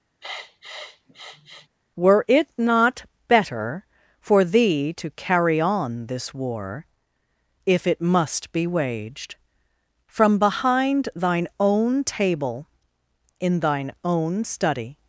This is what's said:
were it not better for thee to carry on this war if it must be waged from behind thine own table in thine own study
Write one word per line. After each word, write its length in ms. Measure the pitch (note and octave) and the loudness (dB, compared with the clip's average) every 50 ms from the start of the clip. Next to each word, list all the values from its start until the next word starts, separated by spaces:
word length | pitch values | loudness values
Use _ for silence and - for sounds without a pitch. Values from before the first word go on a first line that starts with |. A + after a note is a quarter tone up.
| _ _ _ _ - - - - - - _ _ - - - - - - - _ _ _ _ - - - - _ _ - - - - _ _ _ _ _ _ | _ _ _ _ -16 -14 -14 -14 -16 -20 _ _ -20 -18 -16 -16 -18 -18 -20 _ _ _ _ -20 -20 -20 -20 _ _ -20 -20 -20 -20 _ _ _ _ _ _
were 300 | - F3 F#3+ G3 G#3 - | 2 6 6 6 6 6
it 220 | - B3 D4 E4 _ _ | 4 4 4 4 _ _
not 460 | - A#3 A#3 A#3 A3+ A3+ B3 C4 - - _ _ _ _ | -2 0 2 2 4 2 2 0 -4 -20 _ _ _ _
better 580 | - A#3+ A3+ F#3+ - B2 A2+ G#2+ A#2 C3+ F#3+ _ _ _ _ _ _ _ _ | 2 2 2 2 0 -6 -6 -6 -6 -6 -10 _ _ _ _ _ _ _ _
for 240 | _ - G#3 G3 F#3 | _ 2 4 4 4
thee 480 | E3+ F3 A#3+ A#3+ G#3 D#3+ C#3+ C#3 D3+ E3+ | 4 2 2 4 4 0 0 -2 -4 -6
to 160 | - - D#3 | -8 -10 -12
carry 480 | _ - - - F#3 F3 E3+ E3 D#3+ D#3 | _ -12 -2 0 2 2 2 2 2 0
on 460 | D#3 F3+ G#3 G3 D#3 A#2+ A#2 A#2+ A#2 | 0 0 0 -2 -4 -4 -6 -8 -8
this 280 | A2+ B2+ B2 - - - | -8 -8 -8 -8 -10 -10
war 520 | C3+ C3 B2+ A#2 A2 G2 F#2+ G2+ C#3 - _ _ _ _ _ _ _ _ _ _ _ _ _ _ _ _ | -8 -6 -6 -6 -6 -8 -8 -10 -10 -12 _ _ _ _ _ _ _ _ _ _ _ _ _ _ _ _
if 220 | G3 F#3 F3 - | 0 0 2 2
it 120 | F3+ E3 _ | -2 -2 _
must 520 | E3 F3 F3+ F3+ D#3+ - - - - - | 0 2 2 2 2 0 -4 -10 -10 -6
be 160 | - E3 E3+ | -6 -4 -4
waged 680 | E3+ F3 E3+ C#3+ B2+ A#2 A2 G#2+ A2 C3 - - - - _ _ _ _ _ _ _ _ _ _ _ _ _ _ | -2 -2 -2 -2 -2 -4 -6 -8 -12 -12 -14 -16 -16 -18 _ _ _ _ _ _ _ _ _ _ _ _ _ _
from 320 | _ - - A3 G#3 G#3 | _ 0 2 4 4 4
behind 720 | G3 G#3 G3+ G3 - - B3+ B3+ B3+ C4+ C4+ C#4 C#4 C4 - _ | 4 2 2 2 0 0 0 2 2 2 2 0 0 -2 -2 _
thine 320 | F3 F3+ F3+ F3 E3+ F3 - _ - | -2 -2 0 0 0 -2 -4 _ 0
own 440 | G3+ G3+ G3+ G#3+ A3+ A#3+ B3+ C#4 C#4 | 2 2 2 2 2 0 0 -2 -2
table 640 | - - - G#3 F#3 F3 D3 C#3+ B2+ A#2 B2+ D#3 _ _ _ _ _ _ _ _ _ _ _ _ _ _ _ | -4 -2 -2 0 0 0 -2 -4 -6 -6 -8 -12 _ _ _ _ _ _ _ _ _ _ _ _ _ _ _
in 200 | F3+ F3+ F3+ E3+ | -2 0 0 2
thine 340 | D#3+ D#3 C#3+ C#3 C#3 C3+ - _ - | 2 0 0 0 -4 -8 -10 _ -4
own 400 | F3 F3 E3 D#3+ D#3+ F3+ G#3 A3+ | -2 0 0 0 -2 -4 -4 -4
study 540 | - - - - E3 C#3 C3 A2+ B2 D3+ _ _ | -6 -6 -2 -2 -2 -2 -4 -6 -12 -14 _ _